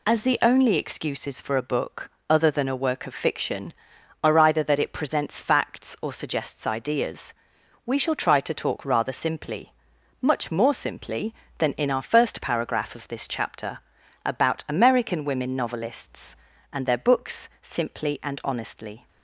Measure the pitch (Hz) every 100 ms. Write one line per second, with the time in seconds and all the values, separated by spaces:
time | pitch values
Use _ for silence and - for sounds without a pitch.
0 | - 226 262 254 233 262 262 170 - -
1 | 156 139 147 131 - 135 123 123 - -
2 | - _ - 156 156 147 135 127 131 127
3 | - - 165 - - 98 110 - _ -
4 | _ - 156 160 156 156 151 143 - -
5 | 151 151 147 - - 147 - - - -
6 | 147 - 131 117 - - 113 110 147 151
7 | 92 90 - - _ _ _ _ - 277
8 | 320 311 - 143 - 156 143 - 139 123
9 | 117 - 160 160 - 104 - _ _ _
10 | _ _ 254 - - 165 254 269 120 90
11 | - 113 214 - _ - 151 - 143 135
12 | - 233 240 - - 117 117 113 113 120
13 | - 113 - - - - 101 120 _ _
14 | _ _ 135 131 131 - - 151 247 254
15 | 233 165 147 131 127 131 117 120 117 -
16 | - - - - _ _ _ 139 127 123
17 | - - - - - _ - - 156 -
18 | 147 147 143 139 - 123 113 - 110 110
19 | _ _